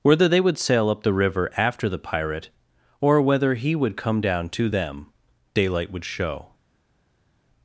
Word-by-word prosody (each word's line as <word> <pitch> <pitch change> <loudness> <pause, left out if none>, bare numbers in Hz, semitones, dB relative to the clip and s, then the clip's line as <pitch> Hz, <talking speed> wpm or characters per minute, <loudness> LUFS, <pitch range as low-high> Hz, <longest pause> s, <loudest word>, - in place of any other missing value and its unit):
Whether 155 +6 +6
they 175 +2 +5
would 185 -5 +2
sail 115 -5 +2
up 105 0 -2
the 105 - +2
river 95 -1 0
after 115 +2 +1
the 95 -5 -5
pirate 80 +1 -5 0.5
or 145 +1 +5
whether 135 -1 +2
he 145 +7 -1
would 130 -10 -1
come 110 -2 -1
down 90 -5 -1
to 115 +4 -1
them, 80 -9 -4 0.5
daylight 90 -2 0
would 90 -2 -9
show. - - -6
105 Hz, 165 wpm, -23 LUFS, 90-135 Hz, 0.5 s, Whether